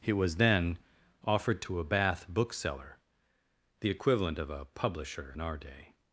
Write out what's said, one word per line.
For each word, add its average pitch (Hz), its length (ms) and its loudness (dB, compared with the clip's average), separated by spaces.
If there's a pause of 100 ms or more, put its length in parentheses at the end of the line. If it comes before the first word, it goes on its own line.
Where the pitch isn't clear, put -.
It 113 100 2
was 92 240 2
then 90 420 4 (440)
offered 107 400 0
to 92 160 -2
a 85 40 -2
Bath 95 440 2
bookseller, 85 720 -2 (800)
the 107 80 0
equivalent 95 500 2
of 73 100 -6
a 71 160 -8
publisher 73 680 -6
in 69 80 -8
our 80 160 -4
day. 69 380 -16 (180)